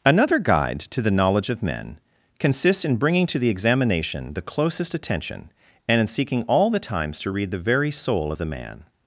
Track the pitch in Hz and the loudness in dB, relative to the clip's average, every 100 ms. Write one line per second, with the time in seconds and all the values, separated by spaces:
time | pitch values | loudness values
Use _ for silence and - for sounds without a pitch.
0 | - 170 285 320 156 80 65 69 - - | 6 6 4 2 4 2 2 -4 -6 -2
1 | 110 95 95 101 101 120 95 57 55 - | 2 4 4 2 0 -2 -4 -4 -10 -16
2 | _ _ _ _ 151 131 175 190 156 117 | _ _ _ _ 0 2 2 2 0 2
3 | 147 175 175 139 120 92 110 127 123 85 | 2 2 0 0 0 2 2 2 2 0
4 | 78 71 64 76 - - 160 - 170 160 | -2 -6 -8 -8 -6 -2 -2 -2 -6 -6
5 | - 85 - - - _ _ _ - 117 | -4 -6 -6 -12 -16 _ _ _ 0 2
6 | 110 - 135 123 110 135 214 214 - 95 | 2 0 -2 -2 2 2 2 0 -2 -4
7 | 76 76 98 98 101 92 92 131 147 143 | -4 -4 -6 -4 -4 -4 0 0 0 -4
8 | - 101 76 76 82 67 57 55 - _ | -2 -2 -2 -4 -4 -6 -10 -16 -20 _